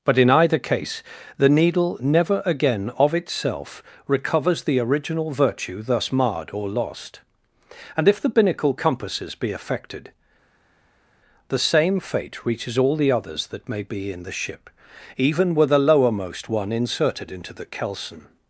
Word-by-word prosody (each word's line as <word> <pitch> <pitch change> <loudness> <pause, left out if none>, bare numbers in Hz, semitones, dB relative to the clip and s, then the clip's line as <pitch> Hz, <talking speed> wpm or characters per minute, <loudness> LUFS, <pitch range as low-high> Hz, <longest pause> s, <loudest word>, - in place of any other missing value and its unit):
But - - +2
in 130 0 +7
either 165 +4 +5
case, 450 0 -3 0.3
the 140 - +6
needle 170 +4 +3
never 165 +9 +2
again, 130 - 0
of 145 +5 +3
itself, 170 - -4 0.2
recovers 155 +5 0
the 135 -4 +1
original 150 +6 -1
virtue 125 -8 -1
thus 120 +2 -1
marred 120 -11 0
or 105 -1 -5
lost; 100 - -6 0.8
and 160 - 0
if 205 0 +6
the 280 - 0
binnacle 185 - +2
compasses - - -3
be - - -4
affected, - - -8 1.4
the - - -1
same 170 +5 +3
fate 175 - -7
reaches 120 +2 -2
all 135 +3 +3
the 145 -3 +2
others 95 -11 -2
that - - -13
may 105 -1 -5
be 100 -1 -7
in 90 -2 -12
the 95 - -11
ship; - - -7 0.5
even 165 +7 +2
were 155 -1 +5
the 145 +1 +5
lowermost 125 - +2
one 110 -2 -2
inserted 115 +1 -2
into 90 -2 -11
the - - -13
kelson. - - -8
135 Hz, 150 wpm, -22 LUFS, 115-160 Hz, 1.4 s, in